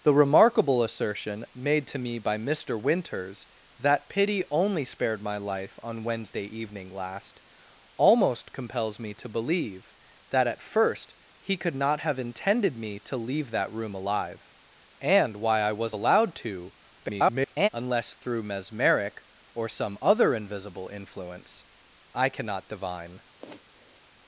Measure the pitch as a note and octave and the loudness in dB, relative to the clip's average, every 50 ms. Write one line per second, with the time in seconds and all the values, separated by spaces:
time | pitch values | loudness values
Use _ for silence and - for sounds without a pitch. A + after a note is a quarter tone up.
0 | - D#3 C#3 C#3+ C#3+ C#3 C#3+ E3 G#3+ A#3 - - D#3+ C#3 C3 B2 A#2 A2 - - | 6 6 8 8 6 8 8 8 8 8 6 4 4 4 4 4 2 0 0 -2
1 | B2 G#2+ G#2 - - A2 G#2 G#2+ A#2 - - B2 B2+ C#3+ D3+ D3+ C#3 - - C3+ | -2 -2 -2 -4 -6 -6 -6 -6 -8 -12 -12 -4 0 2 2 2 0 -2 -6 -4
2 | B2 B2 A#2 A#2 G#2 A2+ G#2+ A2 A2+ C3+ D#3 - - - B2 G#2+ A2 C#3 E3 F#3 | -4 -4 -6 -2 -2 -2 -2 0 -2 -2 -2 -2 -2 -2 -4 0 2 0 0 0
3 | - - - G2 F#2 F#2+ G2 - - - - - - - - - B2 C#3+ C#3+ C#3+ | -2 -4 -6 -6 -6 -8 -10 -14 -16 -18 -20 -20 -20 -20 -12 0 2 2 2 2
4 | - - - G3+ G3+ G3+ G#3 G3 E3+ - C#3+ D#3 F#3+ G#3 G3+ E3+ C3 - - - | 0 -4 0 0 2 2 2 -2 -2 0 0 0 2 2 0 -2 -2 -4 -2 -2
5 | B2+ A2+ A2 G2+ G#2 G#2 G#2 G#2 G2+ G2+ G2 F#2+ G2 G2 - - - A#2 A2+ A2+ | 0 0 0 -2 -2 -4 -4 -4 -4 -4 -4 -4 -6 -8 -12 -12 -10 -8 -8 -4
6 | A2 A#2 A#2 A2+ A2 - - A2 G2+ G#2 A2 A2+ A2+ G#2 G#2 G2+ F#2 F#2 F#2 F#2+ | -4 -4 -4 -4 -4 -6 -6 -6 -6 -6 -6 -8 -8 -8 -8 -12 -12 -10 -8 -8
7 | F#2 F#2 F#2+ G2+ - - - - - - - - - - - - - - - - | -8 -6 -8 -8 -10 -10 -12 -14 -20 -20 -20 -20 -20 -20 -20 -20 -20 -18 0 4
8 | C#3+ F3+ A3+ A#3+ G3+ C#3+ A#2+ - - - - - B2+ G#2+ - B2 A2+ A2 G#2 - | 6 6 8 6 4 2 2 -2 -8 -10 -10 -10 -10 -4 -2 -2 -2 -2 -4 -6
9 | A#2 G#2 G#2 - - A#2 G#2 A#2 A#2 C3+ F3 F#3 C#3+ A2 F#2+ F#2 - - - - | -8 -8 -8 -8 -10 -4 -4 -2 0 0 0 0 -2 -4 -6 -12 -16 -20 -20 -20
10 | - - - - - - - C3 B2+ A#2+ A2 - - - - A3 A3+ D#3 G#2 - | -20 -20 -20 -20 -8 0 2 2 2 2 0 -4 -10 -2 2 4 4 4 2 -2
11 | - - - - - - - - - - G3 F3+ - F3 C#3 C3+ C#3 C#3+ D3+ D3+ | -10 -14 -16 -20 -20 -20 -20 -14 -4 -4 -4 0 0 -2 0 2 2 2 2 2
12 | - D#3+ C#3 C3 B2 A#2+ A#2+ - - F#3+ A3 B3 A3 F3 C3 A2+ A2 G#2+ G2+ G2+ | 0 -2 -2 -2 -4 -6 -6 -2 0 2 2 4 2 0 0 -2 -6 -6 -6 -8
13 | - - C#3+ B2 A2+ A#2+ C#3 D#3 C#3+ A#2+ A2 G#2 F#2+ - G#2 A2+ A2+ G#2+ G2 F#2+ | -6 -4 -4 -4 -2 -2 -2 -2 -2 -2 -2 -2 -2 -2 -2 -4 -4 -4 -4 -4
14 | F#2+ G2 G#2 G#2 F#2 F2 F#2 F#2 - - - - - - - - - - - - | 0 0 0 0 0 -2 -6 -14 -18 -20 -20 -20 -20 -20 -20 -20 -20 -20 -16 -6
15 | - C#3+ F#3 G3+ D3+ A#2 G2+ G#2 A2 A2+ A2 A2 G#2 G#2+ G#2+ G#2 A2+ A2+ A2+ G#2 | 0 2 4 4 4 2 -2 0 2 2 4 4 2 0 0 0 -2 -2 -2 0
16 | G#2+ B2 E3 G#3 A#3 F#3+ - - - A#2 G2 F2+ F2 F#2+ - - - - - - | 4 6 6 6 4 2 -2 -8 -6 -6 -6 -6 -10 -12 -16 -20 -20 -20 -20 -10
17 | - - G#2 G2 D#3 F#3 A#2 C3 C#3 - - D3 F#3+ G#3+ - A#2 B2 B2+ B2 A#2 | -8 -6 0 2 2 2 2 0 -2 -2 0 0 0 0 0 -2 -4 -2 -2 -2
18 | A2+ - - - - B2+ A#2+ A#2 G#2+ G#2 G2+ G2 F#2 - A2 G#2+ C3 D#3+ D#3+ A#2+ | -2 -4 -8 -8 -6 -4 -4 -4 -4 -4 -6 -6 -8 -8 -4 0 2 4 4 2
19 | G2+ G#2+ - - - - - - - - - A#2 A2+ A2 - - B2 G#2 G2+ - | 0 -4 -8 -12 -20 -20 -20 -20 -20 -10 -6 -6 -4 -4 -2 -4 -4 -4 -4 0
20 | B2 E3 A3 G#3+ A3+ E3 B2+ A2 G#2+ F#2+ G#2 G2 F#2+ G2+ F2+ F#2+ F#2 - G2+ G2+ | 4 4 6 6 4 2 2 0 -4 -6 -8 -8 -8 -10 -10 -10 -10 -10 -10 -10
21 | G2 - - G2+ F2+ F2+ F2+ - - - - - - - - - - - - - | -12 -10 -10 -10 -10 -10 -10 -12 -12 -12 -14 -14 -14 -18 -20 -20 -20 -20 -20 -20
22 | - - - A#2+ C3 C3+ - - B2 G#2+ G2+ F#2+ - - G#2+ F2+ F#2+ F2+ F2+ F2 | -20 -10 -2 0 0 0 0 -4 -6 -4 -4 -6 -6 -8 -8 -6 -6 -6 -6 -6
23 | E2+ E2+ F2+ F#2+ - - - - - - - - - - - - - - - - | -10 -12 -14 -18 -20 -20 -20 -18 -16 -16 -16 -20 -20 -20 -20 -20 -20 -20 -20 -20
24 | - - - - - | -20 -20 -20 -20 -20